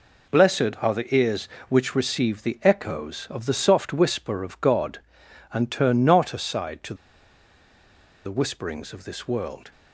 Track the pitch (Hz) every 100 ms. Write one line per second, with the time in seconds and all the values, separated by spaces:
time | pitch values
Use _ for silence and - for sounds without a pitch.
0 | _ _ _ 147 185 - 117 - 113 107
1 | 120 135 120 101 - - - 131 127 135
2 | 123 - 117 104 123 - 190 196 - -
3 | 76 - - - 120 131 - 190 - 143
4 | 170 - - 98 92 - 139 113 76 -
5 | _ _ - - - 113 117 - 135 120
6 | 131 180 143 - - 110 85 76 - 107
7 | _ _ _ _ _ _ _ _ _ _
8 | _ _ 98 101 - - 90 78 - 98
9 | - - - 120 82 65 - _ _